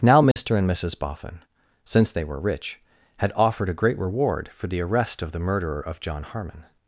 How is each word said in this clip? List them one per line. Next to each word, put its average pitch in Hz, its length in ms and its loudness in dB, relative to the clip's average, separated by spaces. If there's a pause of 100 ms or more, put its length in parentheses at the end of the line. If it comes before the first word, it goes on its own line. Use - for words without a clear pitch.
Now 127 160 8
Mister 131 360 4
and 98 100 2
Missus 87 300 0
Boffin, 73 460 -10 (440)
since 113 260 4
they 82 120 -4
were 73 160 -6
rich, 82 400 -4 (380)
had 101 180 -2
offered 110 340 2
a 87 40 -2
great 110 260 0
reward 98 560 -2
for - 100 -8
the 87 160 -2
arrest 110 400 -2
of 80 100 -6
the 82 80 -6
murderer 85 440 -2
of 80 180 -10
John 73 240 -8
Harmon. 78 400 -12 (240)